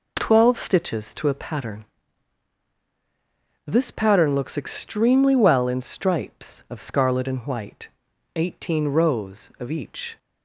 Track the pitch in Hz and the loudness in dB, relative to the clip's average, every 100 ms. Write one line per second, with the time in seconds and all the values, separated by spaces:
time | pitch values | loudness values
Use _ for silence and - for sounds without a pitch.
0 | _ - - 220 233 240 - 180 - 110 | _ -6 4 6 6 2 0 0 0 -6
1 | - - 147 135 - 147 117 107 107 _ | -6 -4 -2 -2 -6 -6 -6 -10 -14 _
2 | _ _ _ _ _ _ _ _ _ _ | _ _ _ _ _ _ _ _ _ _
3 | _ _ _ _ _ _ - 196 - - | _ _ _ _ _ _ 0 0 0 -2
4 | 214 196 151 139 135 - 135 - - 208 | 2 4 4 0 -2 -6 -6 -10 -8 0
5 | 233 262 269 269 196 131 123 127 123 - | 2 4 4 4 6 4 2 -2 -6 -4
6 | 190 165 104 _ - - _ 117 - 143 | -2 -2 -4 _ -16 -16 _ -12 -4 0
7 | 131 127 127 131 120 123 104 _ - _ | 2 0 -2 -4 -4 -6 -8 _ -20 _
8 | _ _ _ - 170 - - 160 151 143 | _ _ _ -4 -4 -4 -4 0 2 2
9 | 170 120 95 95 - _ 120 160 120 - | 2 0 -4 -12 -18 _ -6 -6 -8 -10
10 | - - _ _ | -12 -14 _ _